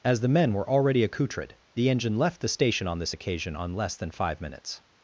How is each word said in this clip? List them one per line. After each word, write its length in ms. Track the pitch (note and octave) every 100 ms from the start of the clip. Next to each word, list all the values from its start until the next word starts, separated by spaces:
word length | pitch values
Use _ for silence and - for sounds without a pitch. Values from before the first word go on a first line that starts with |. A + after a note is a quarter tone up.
As 180 | B2+ A#2+
the 60 | B2
men 260 | D#3 D3+
were 140 | G2+ -
already 360 | C3+ C3+ C3
accoutred, 520 | G#2+ - C#3+ - - - _
the 140 | A#2 B2+
engine 280 | B2+ A#2+ G#2+
left 240 | E3+ E3+
the 60 | A#2
station 400 | - C3 - F#2
on 120 | E2+
this 140 | E2
occasion 440 | - - F2 F2 D#2
on 180 | F2
less 220 | F#2 G#2 -
than 140 | E2+
five 280 | - F2 D2+
minutes. 420 | D2+ C2+ - - _ _